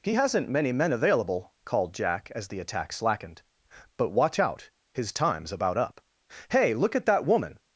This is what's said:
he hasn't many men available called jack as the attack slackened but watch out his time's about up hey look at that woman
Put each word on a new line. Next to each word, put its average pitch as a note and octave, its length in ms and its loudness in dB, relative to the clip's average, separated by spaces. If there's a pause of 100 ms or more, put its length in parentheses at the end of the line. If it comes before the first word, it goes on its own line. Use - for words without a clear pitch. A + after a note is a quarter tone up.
he A3 120 0
hasn't A#3+ 340 2
many C#3 240 0
men D3 200 2
available A2 600 0 (100)
called F#2 300 -2
jack F#2 400 -4
as G#2+ 140 -8
the G2 120 -8
attack E2+ 320 -6
slackened G#2 500 -4 (560)
but A#2 140 2
watch C#3 280 2
out G#2 300 -2 (240)
his A2+ 180 -4
time's E2 400 -2
about F#2 260 0
up A#2 220 -4 (500)
hey A3 240 4
look D#3+ 220 0
at - 100 -2
that G3 200 2
woman C#3 360 0 (160)